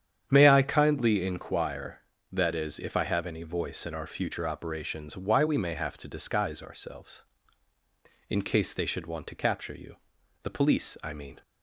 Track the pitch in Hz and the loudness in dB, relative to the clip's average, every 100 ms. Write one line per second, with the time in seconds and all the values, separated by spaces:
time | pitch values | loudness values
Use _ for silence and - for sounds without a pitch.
0 | _ _ _ 139 143 139 135 - 151 143 | _ _ _ 8 10 8 6 4 4 4
1 | 120 104 92 90 - 90 80 71 67 - | 2 2 0 -4 -2 0 0 -4 -8 -12
2 | _ _ _ 92 85 80 78 - 85 90 | _ _ _ 0 0 0 -2 -4 -2 -2
3 | 80 87 85 82 82 87 78 - 85 80 | 0 -2 -2 -8 -4 -4 -2 -4 -4 -6
4 | 78 - 87 - 82 76 80 80 73 80 | -8 -4 -4 -2 -4 -4 -4 -6 -6 -8
5 | 76 95 95 120 156 143 90 78 76 - | -8 -6 2 2 2 0 -2 -2 -6 -6
6 | 73 78 - 107 90 76 - - - 65 | -10 -4 0 0 -2 -4 -10 -12 -12 -12
7 | - - _ _ _ _ _ _ _ _ | -14 -18 _ _ _ _ _ _ _ _
8 | _ _ _ 104 98 110 95 - 85 - | _ _ _ -4 0 0 2 -2 -4 -4
9 | 82 80 - - 120 101 - 76 - - | -6 -8 -8 -2 -2 -2 -6 -12 -14 -18
10 | _ _ _ _ - - 147 117 - - | _ _ _ _ -10 0 2 4 2 -2
11 | 80 76 67 - _ _ | -8 -8 -10 -14 _ _